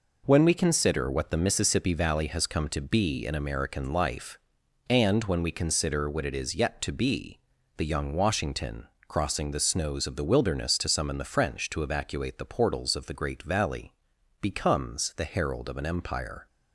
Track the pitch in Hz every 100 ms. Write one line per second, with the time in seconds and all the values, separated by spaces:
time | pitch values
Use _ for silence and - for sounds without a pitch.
0 | _ _ - 139 165 175 175 165 98 78
1 | 65 69 - 82 92 - 104 98 92 80
2 | 82 78 78 82 - 80 76 - 69 113
3 | 90 65 55 76 71 69 67 - 65 82
4 | 82 62 - - _ _ _ _ - 123
5 | 104 107 - 87 85 - 82 - 82 73
6 | 73 76 71 67 64 - 113 - - 69
7 | 127 104 - - _ _ _ - 78 78
8 | 71 78 104 - 76 67 60 57 57 _
9 | _ 82 76 - 73 73 - 92 76 69
10 | 73 67 73 135 107 69 60 - - -
11 | 71 69 69 - 95 60 - - 71 73
12 | - 71 67 - - - 113 67 64 73
13 | - 67 73 65 73 92 90 62 60 _
14 | _ _ _ _ 104 - 185 92 62 58
15 | - - 80 - 71 62 60 64 76 87
16 | - 64 58 50 - _ _